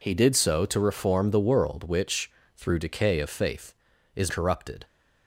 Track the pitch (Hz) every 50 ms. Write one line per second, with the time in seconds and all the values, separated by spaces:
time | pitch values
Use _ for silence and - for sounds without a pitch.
0 | - 101 95 87 117 135 131 - - - 78 78 92 - - 104 101 101 - -
1 | - 101 92 92 98 104 98 104 101 110 135 120 80 71 - - - 82 87 90
2 | 98 - - - - - _ _ _ _ _ - - 90 87 82 - - - -
3 | 107 104 90 76 71 - - - 104 73 65 - - - _ _ _ _ _ _
4 | _ _ _ - 95 87 - - 85 90 85 - - - - - - _ _ _
5 | _ _ _ _ _